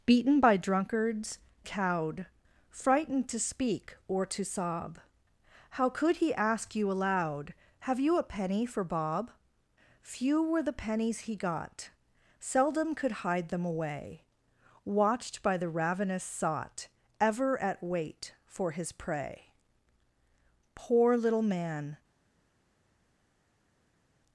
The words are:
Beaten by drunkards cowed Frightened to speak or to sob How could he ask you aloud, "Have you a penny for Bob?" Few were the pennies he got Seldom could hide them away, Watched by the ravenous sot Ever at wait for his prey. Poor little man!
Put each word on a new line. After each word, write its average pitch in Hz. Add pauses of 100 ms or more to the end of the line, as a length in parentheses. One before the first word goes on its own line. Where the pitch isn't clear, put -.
Beaten 247
by 233
drunkards 214 (260)
cowed 175 (420)
Frightened 269
to 233
speak - (140)
or 190
to 196
sob 170 (720)
How 254
could 311
he 320
ask 214
you 208
aloud, 180 (260)
"Have 254
you 320
a 285
penny 196
for 226
Bob?" 165 (720)
Few 294
were 320
the 285
pennies 220
he 226
got 165 (500)
Seldom 302
could 247
hide 175
them 180
away, 160 (600)
Watched 208
by 190
the 175
ravenous 180
sot - (320)
Ever 240
at 190
wait 170 (120)
for -
his 160
prey. - (1200)
Poor 240
little 226
man! 165 (2250)